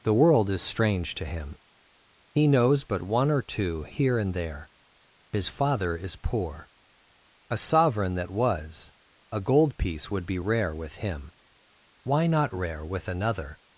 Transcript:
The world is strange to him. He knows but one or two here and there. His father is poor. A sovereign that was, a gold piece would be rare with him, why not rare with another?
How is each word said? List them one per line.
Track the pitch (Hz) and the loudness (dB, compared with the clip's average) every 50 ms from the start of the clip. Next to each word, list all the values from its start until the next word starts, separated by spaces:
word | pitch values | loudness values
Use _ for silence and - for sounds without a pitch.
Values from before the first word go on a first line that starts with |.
| - | 2
The | 113 107 | 2 4
world | 113 151 170 156 120 104 98 | 6 6 6 6 4 4 2
is | 98 87 | 2 2
strange | - - - - 113 107 101 90 85 - - | 2 2 4 2 2 2 2 0 -2 -4 -4
to | - 95 | -6 -6
him. | 78 82 82 76 73 73 - _ _ _ _ _ _ _ _ _ _ _ _ _ _ _ | -6 -6 -6 -8 -8 -12 -14 _ _ _ _ _ _ _ _ _ _ _ _ _ _ _
He | 147 151 | 2 4
knows | 147 139 127 120 127 143 139 - | 6 6 6 6 4 4 2 0
but | - 107 87 | -2 -4 -4
one | 90 95 107 120 135 147 | -2 0 0 2 2 2
or | 151 135 | 0 0
two | - - - - 101 87 82 80 76 | -2 -4 -2 -2 -2 -2 -2 -4 -8
here | - - - 139 127 123 | -8 -4 -2 0 0 2
and | 113 104 95 87 | 0 0 -2 -2
there. | 90 85 80 76 73 76 - _ _ _ _ _ _ _ _ _ _ _ _ | -2 -4 -4 -6 -10 -14 -18 _ _ _ _ _ _ _ _ _ _ _ _
His | - 104 95 | -2 -2 0
father | - - - 139 143 143 113 95 87 85 | -2 0 0 0 0 0 0 0 -2 -2
is | 82 92 95 - | -4 -4 -8 -8
poor. | - - - - 110 90 80 76 78 - - _ _ _ _ _ _ _ _ _ _ _ _ _ _ _ _ | -4 -4 -2 -2 -2 -2 -4 -8 -12 -16 -20 _ _ _ _ _ _ _ _ _ _ _ _ _ _ _ _
A | 117 | 0
sovereign | - - - 156 160 165 156 113 104 98 92 90 | 2 2 4 6 4 4 4 2 0 -2 0 0
that | 90 87 90 | -2 -4 -4
was, | 92 104 123 123 98 78 78 78 - - - - _ _ _ _ _ _ _ _ | -2 0 0 0 0 -2 -6 -10 -10 -10 -12 -12 _ _ _ _ _ _ _ _
a | - 107 | -8 -4
gold | 95 120 131 147 160 147 - | -2 2 4 4 4 4 0
piece | - - 95 82 76 - - | -2 -2 -2 -2 -4 -6 -4
would | 101 95 87 | -4 -4 -2
be | 92 95 | -4 -4
rare | 90 87 101 113 117 104 82 78 | -4 -2 0 0 0 0 -2 -4
with | 80 80 78 - | -6 -8 -10 -8
him, | - - 101 85 71 71 76 _ _ _ _ _ _ _ _ _ _ _ _ _ _ _ | -6 -6 -6 -6 -6 -10 -14 _ _ _ _ _ _ _ _ _ _ _ _ _ _ _
why | 123 139 151 165 | -2 0 0 2
not | 165 160 156 147 139 - | 2 2 0 0 -2 -2
rare | 92 90 85 80 76 78 | -4 -4 -4 -4 -6 -6
with | 80 95 90 - | -4 -6 -4 -4
another? | - 90 90 101 113 110 - 76 71 78 - _ _ _ | -4 -4 -2 -2 -2 -2 -4 -6 -10 -12 -18 _ _ _